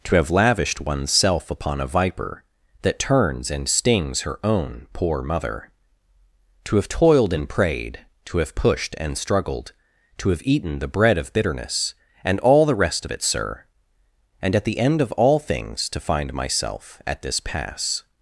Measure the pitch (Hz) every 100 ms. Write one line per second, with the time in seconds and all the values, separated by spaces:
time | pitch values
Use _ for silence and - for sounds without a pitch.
0 | - 90 78 90 117 113 73 - 76 71
1 | 69 - 98 85 - - 78 71 67 90
2 | 92 - 50 - _ _ _ _ 95 -
3 | - 135 87 62 65 71 69 - 123 113
4 | 71 64 - - 107 107 67 60 - -
5 | 90 73 67 82 55 55 - _ _ _
6 | _ _ _ _ _ _ - 104 - -
7 | 165 147 104 82 71 - 90 65 58 -
8 | _ _ - 87 78 - 123 76 - -
9 | 78 71 - 98 80 64 - _ _ _
10 | _ - 101 85 131 147 85 71 71 98
11 | 113 87 - - 95 65 57 - - -
12 | _ _ - 98 123 143 156 107 85 -
13 | 71 60 - - 52 - _ _ _ _
14 | _ _ _ _ 95 104 113 - 123 160
15 | 127 - 123 151 - 64 53 55 - -
16 | - 76 69 69 65 - 52 50 - -
17 | - 71 65 - - 82 50 - - -
18 | _ _